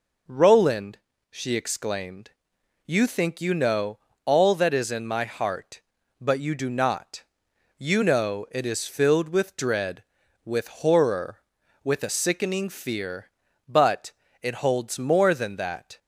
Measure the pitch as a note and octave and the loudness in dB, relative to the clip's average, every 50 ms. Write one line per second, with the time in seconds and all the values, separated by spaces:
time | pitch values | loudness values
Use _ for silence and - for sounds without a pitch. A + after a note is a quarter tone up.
0 | _ _ _ _ _ - B2+ C3 D#3+ G3 A3+ A#3 F#3+ D3 A#2+ G#2 G2+ G2+ G#2 _ | _ _ _ _ _ -14 2 6 8 8 8 8 6 4 0 -2 -6 -10 -16 _
1 | _ _ _ _ _ _ - - - B2+ A#2+ A2+ - - - - - G#2+ G2+ G2 | _ _ _ _ _ _ -16 -12 -6 -4 -4 -4 -4 -6 -8 -6 -4 -6 -4 -4
2 | F#2 F#2 F#2 F#2+ G#2+ - _ _ _ _ _ _ _ _ _ _ _ - D#3 G3 | -6 -10 -14 -16 -20 -20 _ _ _ _ _ _ _ _ _ _ _ -2 0 0
3 | B3 A#3+ - - E3+ E3 E3 - E3+ F3+ F3+ E3 C3+ A#2 A2 G#2+ G#2 G#2 G#2+ _ | 0 0 0 -2 -2 -2 -4 -4 -4 -4 0 0 0 0 0 0 -2 -6 -8 _
4 | _ _ _ _ _ C3+ C#3 D#3+ F#3 G3 G3+ E3 F3 E3+ C#3+ C3+ A#2+ A2 A#2 A2+ | _ _ _ _ _ 2 4 4 6 4 4 2 2 2 2 0 -2 -2 -6 -6
5 | A2+ A2+ A2+ A2+ A#2 A2+ - - A#2+ G#2 F#2 F2+ - _ - - _ _ _ _ | -6 -4 -4 -4 -4 -6 -6 -4 -4 -4 -4 -6 -10 _ -20 -20 _ _ _ _
6 | _ _ _ _ B2+ C3 C3+ C#3 C#3+ D3+ D#3 C3 C3 B2+ A#2+ B2 C3 B2+ G#2+ - | _ _ _ _ -2 -2 -2 -2 -2 -6 -6 -4 -6 -4 -2 0 0 0 0 -4
7 | - _ - - _ _ _ _ _ _ _ _ _ _ _ _ C3+ D3 F#3+ A3 | -8 _ -20 -20 _ _ _ _ _ _ _ _ _ _ _ _ -4 -2 0 2
8 | A#3 F3+ C#3 A#2+ A2 G#2 G2+ G2+ G#2 _ - B2+ B2 A#2+ A2+ - - - - - | 4 4 2 2 2 -2 -4 -6 -8 _ -8 -6 -4 -4 -4 -6 -8 -10 -2 0
9 | C#3 C#3+ D3+ D#3+ E3+ D#3 E3 F#3+ F#3+ - _ - C3+ B2 A2+ G#2 G2 F#2 F2+ - | 4 4 4 2 0 0 -2 -2 -2 -2 _ -6 -2 -2 0 0 -2 -4 -6 -10
10 | _ _ _ _ _ _ _ _ _ A2+ A#2 A#2 - - - - - D#3 E3 E3+ | _ _ _ _ _ _ _ _ _ -4 -4 -4 -4 -6 -16 -2 2 4 4 6
11 | D3 A#2 G2+ F2+ F2 E2+ - _ _ _ _ _ _ _ _ _ _ C3+ C#3 - | 4 4 2 -2 -6 -8 -12 _ _ _ _ _ _ _ _ _ _ -4 -4 -2
12 | - G#2 - - - F3 E3+ _ G3+ F#3 F#3+ F#3+ G3 F#3+ - - - B2+ A2+ G#2 | -4 -6 -4 -2 -2 -2 -2 _ -4 -4 -4 -6 -6 -8 -12 -10 -8 -6 -6 -6
13 | F#2+ F#2 F2+ F#2 - _ _ _ _ _ _ _ _ - B2 D3+ C#3+ A#2 G2+ - | -6 -8 -10 -12 -14 _ _ _ _ _ _ _ _ 0 4 4 4 4 2 -2
14 | - - _ _ _ _ _ _ - B2 A#2 - - C3+ B2+ B2+ A#2+ A#2 - - | -8 -20 _ _ _ _ _ _ -8 -8 -6 -2 0 0 0 0 -2 -6 -10 -8
15 | B2+ C3+ D#3+ F#3 G3 F#3+ E3+ B2 A#2+ G#2 G2+ F#2 F#2+ F2+ F2 C2+ _ _ - _ | -2 0 2 4 4 2 2 0 -4 -8 -6 -6 -6 -6 -6 -10 _ _ -20 _
16 | _ | _